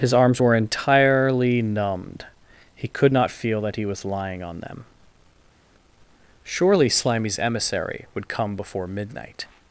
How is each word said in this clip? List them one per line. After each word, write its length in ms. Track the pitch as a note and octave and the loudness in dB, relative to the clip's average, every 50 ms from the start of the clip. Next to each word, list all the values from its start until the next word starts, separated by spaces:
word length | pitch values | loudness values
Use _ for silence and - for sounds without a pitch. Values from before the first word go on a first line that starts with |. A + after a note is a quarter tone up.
His 140 | - A#2+ A#2+ | 2 4 4
arms 260 | A#2+ B2+ B2 A#2+ - | 6 6 6 4 4
were 160 | B2+ A#2+ A#2 | 4 4 4
entirely 1040 | A2+ A2 A2 - - - - C#3 C#3 C3+ C3+ C3+ C3 C3 C3+ C3 B2+ B2 B2 B2 A#2+ | 4 2 0 -4 -4 2 4 4 6 6 6 4 4 2 2 2 2 2 2 2 2
numbed; 600 | A2+ A2 G#2 G#2 G2+ G2+ F#2+ F2+ F#2 F#2 - - - - _ _ - _ - - - _ _ | 0 0 -2 -2 -2 -2 -4 -6 -8 -12 -14 -16 -18 -20 _ _ -20 _ -20 -20 -20 _ _
he 140 | - - | -10 -10
could 260 | - - - C#3+ C#3 | -10 0 2 4 4
not 200 | C3+ B2+ B2 - | 4 4 2 0
feel 300 | - - - A#2 A2 G#2+ | -2 -4 -4 -2 -2 -2
that 160 | G#2 G#2+ G2 | -2 -4 -4
he 80 | - G#2+ | -4 -4
was 200 | G2+ G2 - - | -4 -6 -6 -6
lying 380 | G2 G2 G2 F#2+ F#2+ F#2 F2+ F2+ | -6 -6 -4 -6 -6 -8 -8 -10
on 160 | E2+ E2+ E2+ | -10 -10 -12
them. 240 | - - - - A2+ _ _ _ _ _ _ _ _ _ _ _ _ _ _ _ _ _ _ _ _ _ _ _ - _ _ _ _ _ _ _ _ | -12 -12 -14 -16 -18 _ _ _ _ _ _ _ _ _ _ _ _ _ _ _ _ _ _ _ _ _ _ _ -20 _ _ _ _ _ _ _ _
Surely 460 | - - - F3+ F#3 G#3 F3+ C#3 A#2 | -10 -2 0 2 4 6 4 4 4
Slimy's 480 | - - - B2+ A#2 A2+ A2 G#2+ G2 | 2 0 0 0 0 0 -2 -2 -2
emissary 680 | - F#2 A#2+ A#2 A2 - - - F2+ E2 - - - - - _ | -2 -2 -2 -2 -2 -4 -2 -4 -4 -4 -4 -8 -10 -14 -10 _
would 120 | - G2+ | -10 -8
come 280 | _ - - A2+ G2+ G2+ | _ -4 -4 -4 -4 -4
before 320 | G2 G2+ - - G2 F2+ | -8 -10 -8 -6 -8 -6
midnight. 580 | F2+ F#2+ G2+ G#2 G#2 C#3 - - - - - - - _ _ _ _ | -6 -6 -8 -8 -8 -10 -14 -14 -14 -14 -16 -16 -16 _ _ _ _